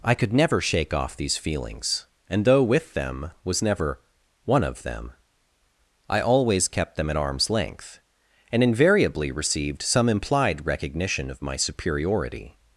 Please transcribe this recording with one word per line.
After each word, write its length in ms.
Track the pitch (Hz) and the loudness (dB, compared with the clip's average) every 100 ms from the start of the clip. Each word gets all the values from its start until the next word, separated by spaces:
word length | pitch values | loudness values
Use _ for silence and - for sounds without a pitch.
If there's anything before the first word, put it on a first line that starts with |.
I 120 | 113 | 2
could 180 | 123 113 | 0 2
never 280 | 123 165 104 | 2 2 2
shake 320 | - 87 76 | 0 0 0
off 240 | 78 65 - | -2 -4 -6
these 200 | 71 - | -4 -4
feelings, 680 | 82 76 57 55 - - - _ _ | -4 -4 -6 -8 -4 -4 -8 _ _
and 160 | 98 | 0
though 180 | 104 135 | 4 4
with 300 | 117 139 - | 4 2 0
them, 380 | - 67 65 76 - | -6 -4 -6 -10 -10
was 180 | 90 90 | -4 -2
never 380 | 110 101 78 67 _ _ _ _ | 0 0 -2 -4 _ _ _ _
"one 180 | - 135 | 0 0
of 200 | 73 62 | 0 -4
them." 300 | 64 57 58 - _ _ _ _ _ _ _ _ - | -10 -10 -12 -18 _ _ _ _ _ _ _ _ -2
I 120 | 104 | 0
always 480 | 104 131 120 95 - | 4 4 4 2 2
kept 280 | - 87 - | -2 -4 -2
them 140 | 76 | -2
at 60 | 76 | 0
arms' 340 | 71 67 - | -2 -2 -2
length, 500 | 107 62 - - - _ _ _ _ _ | -2 -4 -10 -20 -20 _ _ _ _ _
and 100 | 117 | 2
invariably 720 | 123 110 165 202 95 73 73 | 4 6 6 6 2 0 -4
received 500 | 65 76 78 73 69 | -4 -4 -2 -4 -4
some 260 | - 127 120 | 0 2 2
implied 580 | 104 - 139 123 73 76 | 2 0 0 0 -2 -4
recognition 640 | 71 73 76 95 - 67 | -4 -4 -4 -4 -4 -6
of 120 | 67 | -8
my 140 | 71 69 | -6 -4
superiority. 1040 | - - 87 73 82 104 65 - - _ _ | -6 -4 -2 0 0 0 -2 -8 -14 _ _